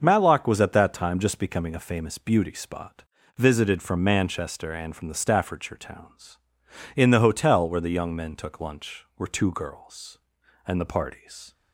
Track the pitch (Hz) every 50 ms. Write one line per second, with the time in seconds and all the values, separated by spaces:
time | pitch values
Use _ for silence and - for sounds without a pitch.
0 | 147 165 196 214 196 170 151 135 - 120 107 98 104 92 - 107 101 92 - -
1 | 90 87 90 92 101 101 - _ 101 - - 90 85 82 80 82 - - 87 85
2 | 80 80 - - _ 107 113 110 90 - - - - _ 73 - 82 - _ -
3 | _ _ _ _ _ _ _ - 120 131 123 113 113 98 95 87 - - 95 87
4 | 90 101 104 98 92 87 - - 87 80 - - - 80 80 82 80 80 78 -
5 | - 80 78 - - - 110 98 85 - - - - - - _ - - - 87
6 | 85 - _ _ - - - _ _ _ _ _ _ _ - - - - - 143
7 | 127 123 123 113 117 113 104 - - 156 127 90 85 82 87 87 82 85 87 87
8 | 87 85 85 82 80 80 - - - 78 - - 80 78 73 73 - - - -
9 | _ _ _ _ 92 - - - 107 95 85 - 78 73 - - - - - -
10 | - - - _ _ _ _ _ _ _ _ _ _ - 90 90 85 - - 92
11 | 71 65 - - _ - - - - - _ _ _ _